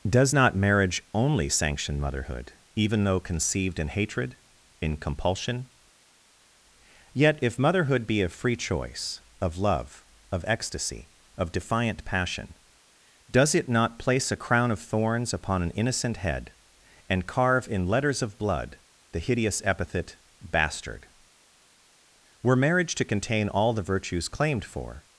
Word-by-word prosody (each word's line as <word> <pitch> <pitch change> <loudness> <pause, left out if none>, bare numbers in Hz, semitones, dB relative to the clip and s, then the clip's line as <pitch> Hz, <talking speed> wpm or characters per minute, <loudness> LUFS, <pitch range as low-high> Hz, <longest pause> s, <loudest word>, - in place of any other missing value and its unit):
Does 130 +2 +6
not 130 -8 +6
marriage 100 -2 +3
only 110 - +2
sanction 75 -1 +1
motherhood, 70 -3 -7 0.2
even 110 -1 +2
though 95 -2 +2
conceived 90 +2 -1
in 75 -3 -3
hatred, 100 -12 -3 0.4
in 75 -1 -2
compulsion? 90 - -3 1.4
Yet, 150 +3 +5
if 120 0 0
motherhood 140 -5 +3
be 105 -2 +1
of 90 -2 -1
free 120 +4 -1
choice, - - -4 0.2
of 90 -2 -2
love, 100 0 -2 0.3
of - - -4
ecstasy, - - -3 0.3
of 90 -3 -3
defiant 115 +5 -2
passion, 90 -2 -3 0.8
does 135 +6 +6
it 170 -6 +2
not 115 -1 +2
place 130 +3 +2
a - - -1
crown 120 -1 +3
of 105 - -3
thorns 115 +2 -1
upon 95 -2 -2
an 85 - -2
innocent 115 +1 -1
head 65 -4 -5 0.6
and 90 -1 +1
carve 130 0 +2
in 95 -5 -2
letters 135 +3 +2
of 105 -5 -5
blood 105 -2 -3 0.3
the 85 - -4
hideous 110 +2 0
epithet, - - -2 0.2
Bastard? - - -2 1.3
Were 125 +2 +5
marriage 165 +6 +3
to - - +1
contain 105 0 -1
all 110 +5 +2
the 110 - -2
virtues 90 -2 -3
claimed 150 -1 0
for - - -11
110 Hz, 140 wpm, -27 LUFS, 90-125 Hz, 1.4 s, Does